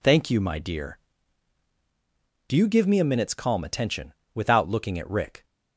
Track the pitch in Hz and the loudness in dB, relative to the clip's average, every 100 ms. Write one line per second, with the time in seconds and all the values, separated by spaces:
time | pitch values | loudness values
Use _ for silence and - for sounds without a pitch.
0 | 135 151 - 117 95 78 82 80 71 - | 4 2 2 0 0 -4 -6 -8 -8 -14
1 | _ _ _ _ _ _ _ _ _ _ | _ _ _ _ _ _ _ _ _ _
2 | _ _ _ _ _ 135 214 226 196 202 | _ _ _ _ _ 2 4 2 4 2
3 | 156 123 104 - 127 104 73 - 113 - | 2 0 -2 -4 -2 -2 -4 -6 -6 -6
4 | 71 _ _ 113 104 117 82 107 - 87 | -12 _ _ -6 2 2 2 -4 -4 -8
5 | - 98 80 - _ _ _ | -4 -4 -4 -12 _ _ _